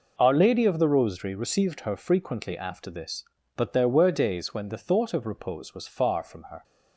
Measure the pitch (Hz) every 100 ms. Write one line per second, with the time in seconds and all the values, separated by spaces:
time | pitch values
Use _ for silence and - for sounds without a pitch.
0 | _ - 123 143 208 240 226 160 160 143
1 | 117 92 98 98 120 - 196 156 110 101
2 | - 185 - 117 104 87 92 90 - 85
3 | 78 - _ _ _ - 120 127 123 135
4 | 185 151 117 90 - 113 104 104 - 190
5 | 233 160 110 101 - 80 - 92 - -
6 | 123 85 - 85 78 80 _ _ _